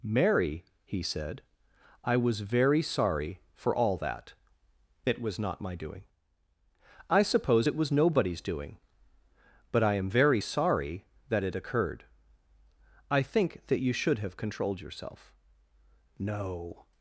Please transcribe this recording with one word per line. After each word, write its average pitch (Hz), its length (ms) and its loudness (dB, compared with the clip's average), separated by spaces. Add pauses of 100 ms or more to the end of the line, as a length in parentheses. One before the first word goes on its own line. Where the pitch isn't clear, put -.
"Mary," 110 600 0 (180)
he 92 200 -6
said, - 400 -6 (600)
"I 120 140 0
was 120 220 0
very 123 420 2
sorry 90 580 -2 (140)
for - 220 0
all 104 220 2
that." 67 360 -6 (720)
"It 120 160 0
was 107 160 -4
not 101 240 -4
my 92 140 -6
doing." 82 300 -10 (1000)
"I 180 140 4
suppose 131 480 4
it 147 80 0
was 151 160 0
nobody's 139 500 2
doing. 73 380 -6 (920)
But 113 100 4
I 104 120 4
am 95 140 -2
very 123 320 4
sorry 98 680 -2 (240)
that 104 140 0
it 92 120 -2
occurred. 92 500 -4 (1040)
I 139 140 2
think - 420 -2
that 120 140 0
you 127 120 2
should 127 280 0
have 101 180 -6
controlled 101 440 -4
yourself." - 520 -14 (880)
"No!" 92 680 -6 (160)